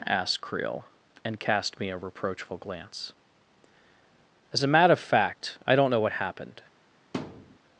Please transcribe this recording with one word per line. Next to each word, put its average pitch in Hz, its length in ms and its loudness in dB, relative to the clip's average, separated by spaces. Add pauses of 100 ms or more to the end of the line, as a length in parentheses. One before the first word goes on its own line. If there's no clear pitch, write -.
asked 92 340 -2
Creel, 64 440 -6 (380)
and 110 160 -6
cast - 400 -2
me 98 100 -4
a 92 80 -8
reproachful 92 600 -8
glance. 90 540 -12 (1400)
"As 127 100 2
a 139 40 2
matter 165 260 8
of 135 60 4
fact, - 580 0 (100)
I 127 80 6
don't 135 160 4
know 120 80 2
what 107 140 0
happened. - 480 -8 (1200)